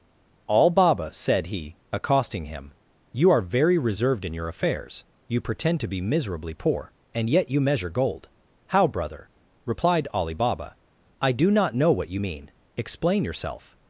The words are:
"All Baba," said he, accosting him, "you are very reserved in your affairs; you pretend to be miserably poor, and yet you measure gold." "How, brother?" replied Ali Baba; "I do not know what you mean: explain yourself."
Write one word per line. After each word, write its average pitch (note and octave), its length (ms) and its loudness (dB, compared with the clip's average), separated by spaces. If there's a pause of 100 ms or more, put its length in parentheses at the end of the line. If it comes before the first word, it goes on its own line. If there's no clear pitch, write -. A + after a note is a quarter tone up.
(460)
"All B2 240 6
Baba," D#3 420 2
said F#2+ 340 0
he, E2 300 -8 (160)
accosting G2+ 540 -2
him, D2 260 -12 (400)
"you D#3+ 180 4
are C3 100 6
very C3+ 360 2
reserved A#2 480 0
in E2 80 -4
your E2 160 -4
affairs; - 560 -6 (240)
you A#2 100 0
pretend D#3+ 400 -2
to A2+ 80 -4
be F#2 140 -4
miserably F#2 520 -2
poor, F#2+ 400 -4 (220)
and A2+ 140 -2
yet E3+ 200 2
you C#3 120 0
measure C3 280 0
gold." F2 400 -4 (380)
"How, F#3+ 220 4
brother?" D#2 400 -6 (360)
replied E3 480 0
Ali E2 200 0
Baba; E2 420 -2 (460)
"I C3+ 100 2
do C3+ 180 2
not G3 260 2
know D3+ 180 4
what F2 160 -2
you F#2 100 -4
mean: D#2+ 340 -6 (240)
explain F3 480 0
yourself." D#2+ 540 -6 (140)